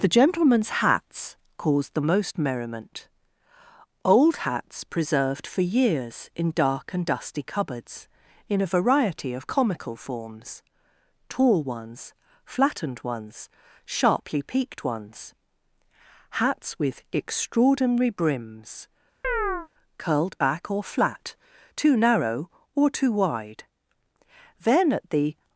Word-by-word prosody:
The 200 Hz, +5 st, +6 dB
gentlemen's 275 Hz, -8 st, +4 dB
hats -, -, 0 dB, 0.2 s
caused 145 Hz, -2 st, 0 dB
the 155 Hz, -, 0 dB
most 175 Hz, +5 st, +1 dB
merriment, 120 Hz, -6 st, -5 dB, 1.0 s
old 320 Hz, +3 st, +6 dB
hats -, -, -5 dB
preserved 145 Hz, -4 st, -1 dB
for 185 Hz, -, -2 dB
years 180 Hz, -, 0 dB
in 170 Hz, 0 st, 0 dB
dark 135 Hz, -3 st, 0 dB
and 180 Hz, -2 st, -2 dB
dusty 150 Hz, -3 st, -3 dB
cupboards, 130 Hz, -, -6 dB, 0.4 s
in 200 Hz, -1 st, +1 dB
a 190 Hz, -3 st, -2 dB
variety 190 Hz, -, +2 dB
of 125 Hz, +2 st, -7 dB
comical 190 Hz, -, -1 dB
forms: 115 Hz, -1 st, -10 dB, 0.7 s
tall 245 Hz, -10 st, +4 dB
ones, 120 Hz, -3 st, -9 dB, 0.3 s
flattened 170 Hz, -, -1 dB
ones, 115 Hz, -3 st, -7 dB, 0.4 s
sharply 145 Hz, -, +1 dB
peaked 260 Hz, -, -4 dB
ones, 110 Hz, -5 st, -7 dB, 1.1 s
hats -, -, -1 dB
with -, -, -2 dB
extraordinary 250 Hz, 0 st, +2 dB
brims, 125 Hz, -, -4 dB, 1.1 s
curled 160 Hz, +2 st, 0 dB
back 140 Hz, +8 st, 0 dB
or 205 Hz, 0 st, -2 dB
flat, -, -, -2 dB, 0.4 s
too 300 Hz, -3 st, +5 dB
narrow 180 Hz, -, +2 dB, 0.2 s
or 290 Hz, 0 st, +4 dB
too 265 Hz, -4 st, +1 dB
wide. 115 Hz, -, -2 dB, 1.0 s
Then 305 Hz, +8 st, +4 dB
at 185 Hz, -, -3 dB
the 150 Hz, 0 st, 0 dB
165 Hz, 110 wpm, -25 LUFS, -, 1.1 s, The